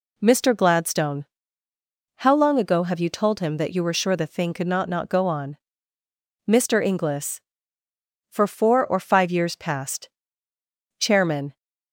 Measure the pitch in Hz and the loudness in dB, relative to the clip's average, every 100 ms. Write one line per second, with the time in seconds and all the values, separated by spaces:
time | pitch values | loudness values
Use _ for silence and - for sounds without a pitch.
0 | _ _ 208 254 262 220 185 170 165 - | _ _ 2 4 2 2 4 2 0 -4
1 | 147 143 147 _ _ _ _ _ _ _ | -4 -6 -12 _ _ _ _ _ _ _
2 | _ _ 262 294 294 277 190 175 175 170 | _ _ 2 4 4 2 0 0 0 -2
3 | 170 - 214 214 165 151 160 180 170 165 | -4 -2 -2 -2 -4 -4 -4 -2 -2 -2
4 | 190 180 156 - 175 170 180 180 185 175 | -2 -2 -4 -4 -6 -4 -4 -2 -2 -6
5 | - 185 185 151 139 151 _ _ _ _ | -2 -2 0 -4 -8 -14 _ _ _ _
6 | _ _ _ _ - 226 - 220 - 185 | _ _ _ _ 2 2 2 0 0 -2
7 | 156 143 - - _ _ _ _ _ _ | -2 -4 -8 -12 _ _ _ _ _ _
8 | _ _ _ - 208 - 220 254 - 185 | _ _ _ -2 -2 2 2 2 2 -4
9 | - 190 185 175 170 - - 143 143 - | 2 2 2 0 -2 -4 -6 -6 -6 -10
10 | - _ _ _ _ _ _ _ _ _ | -14 _ _ _ _ _ _ _ _ _
11 | - 202 175 147 143 _ _ _ _ | 0 2 2 -2 -8 _ _ _ _